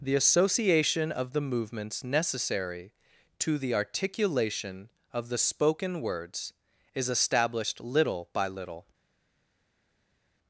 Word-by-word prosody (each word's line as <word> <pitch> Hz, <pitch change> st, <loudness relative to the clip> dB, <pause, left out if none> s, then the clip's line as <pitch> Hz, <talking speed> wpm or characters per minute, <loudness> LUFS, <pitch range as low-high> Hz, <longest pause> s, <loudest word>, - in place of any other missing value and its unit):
The 135 Hz, 0 st, 0 dB
association 165 Hz, -, +5 dB
of 130 Hz, -2 st, -5 dB
the 150 Hz, -, 0 dB
movements 115 Hz, -5 st, -4 dB
necessary 110 Hz, -, -2 dB, 0.4 s
to 155 Hz, -2 st, 0 dB
the 130 Hz, -3 st, -2 dB
articulation 110 Hz, -, -2 dB, 0.2 s
of 120 Hz, -1 st, -5 dB
the 120 Hz, -, -2 dB
spoken 160 Hz, +6 st, +1 dB
words 85 Hz, 0 st, -5 dB, 0.4 s
is 130 Hz, -1 st, -1 dB
established 115 Hz, -2 st, +2 dB
little 120 Hz, -, 0 dB
by 100 Hz, -, 0 dB
little. 90 Hz, -3 st, -11 dB
125 Hz, 105 wpm, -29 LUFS, 105-155 Hz, 0.4 s, association